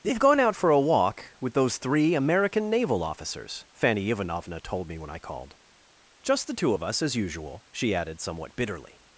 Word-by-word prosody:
They've 260 - 0
gone 275 +4 +7
out 225 -5 +4
for 175 -4 +3
a 145 - +7
walk 155 +4 +1
with 130 -3 -5
those 130 -2 +2
three 150 +5 +2
American 200 +9 +2
naval 225 - +1
officers," 80 - -7
Fanny 105 -2 +1
Ivanovna 85 -6 -4
told 90 +1 -7
me 80 0 -11
when 80 -2 -12
I 80 - -11
called." - - -13 0.7
Just 270 0 +1
the 290 - -6
two - - +1
of - - -1
us, - - -1
as 140 -6 0
usual," 80 -8 -6
she - - -1
added 80 0 -5
somewhat 80 -1 -8
bitterly. 105 -8 -7
130 Hz, 195 wpm, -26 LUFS, -, 0.7 s, gone